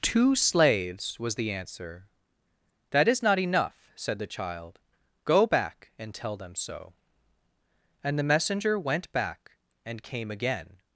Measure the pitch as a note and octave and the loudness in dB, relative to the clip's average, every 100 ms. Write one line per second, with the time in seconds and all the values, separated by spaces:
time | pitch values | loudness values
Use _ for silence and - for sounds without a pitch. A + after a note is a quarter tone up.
0 | - A3+ B3+ C4 - F3 D3+ G#2 F2+ F2+ | 2 4 4 4 2 6 6 6 -2 -6
1 | - - A#2 A2 A2 F#2+ F#2 - F2 F2 | -10 -6 -4 -2 -4 -4 -8 -12 -12 -12
2 | G2 _ _ _ _ _ _ _ _ C#3+ | -20 _ _ _ _ _ _ _ _ 2
3 | F3 B3+ A3 F#3+ F3+ F3+ F#2 _ _ - | 4 4 2 2 2 0 0 _ _ -10
4 | - G#2 G#2 - F2+ E2+ E2+ - _ _ | -6 -6 -6 -6 -6 -6 -12 -18 _ _
5 | _ _ - E3+ A3+ C#3 F#2 - - - | _ _ 2 4 6 2 0 -10 -20 -14
6 | A2 - A2 G2+ F2+ F2+ - E2 E2+ _ | -12 -8 -8 -8 -10 -10 -10 -10 -14 _
7 | _ _ _ _ _ _ _ _ _ _ | _ _ _ _ _ _ _ _ _ _
8 | C#3+ D3 C#3+ D3+ - G3+ G#3+ G#3+ C#3 D#3 | -4 -2 2 2 2 -2 0 -2 0 -2
9 | - B2+ F#2+ D#2+ - _ _ _ A2+ A2+ | -2 -4 -4 -8 -20 _ _ _ -10 -10
10 | - B2 A2 G#2 A#2+ A2 D#2+ F#2 _ | -8 -8 -6 -4 -4 -4 -8 -20 _